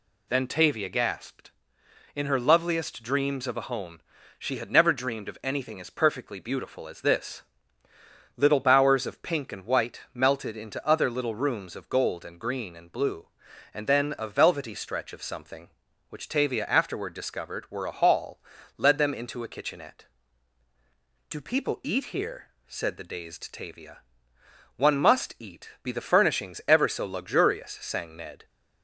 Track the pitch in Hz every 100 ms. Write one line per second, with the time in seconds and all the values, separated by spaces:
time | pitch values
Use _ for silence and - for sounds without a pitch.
0 | _ _ _ 127 127 156 160 113 95 117
1 | 117 80 - _ - _ _ _ _ -
2 | - 143 143 135 123 165 170 165 160 -
3 | 113 139 139 139 127 113 - 117 90 82
4 | _ _ - _ - 123 107 131 170 135
5 | 127 113 101 - 135 143 120 98 90 -
6 | 156 135 - 98 113 131 92 - 80 82
7 | 139 127 - - _ _ _ _ _ _
8 | - - _ - 143 143 135 135 135 135
9 | 120 - - 160 131 98 95 127 117 -
10 | - 123 131 139 127 107 110 120 - 156
11 | 135 120 120 107 139 113 92 98 - 131
12 | 120 87 87 85 113 131 101 85 85 117
13 | 139 85 - _ - - - 101 110 143
14 | 147 - 110 104 165 143 117 107 - 87
15 | - 82 - 85 80 82 85 _ _ _
16 | _ 110 - 151 147 120 104 135 - 113
17 | 95 87 - 92 85 95 - 101 92 -
18 | 180 117 80 - - - - - 131 143
19 | 143 110 120 123 117 107 - 87 78 -
20 | _ _ _ _ _ _ _ _ _ _
21 | _ _ _ 151 - 262 254 123 135 220
22 | - 160 87 71 - _ _ - 110 87
23 | 87 90 82 82 - - 90 85 76 78
24 | _ _ _ _ _ - _ - 143 143
25 | 170 254 - - 107 - - - 127 107
26 | - 185 185 - 95 87 - 156 135 -
27 | 101 92 90 135 165 85 - - - 98
28 | 82 82 78 73 - _ _ _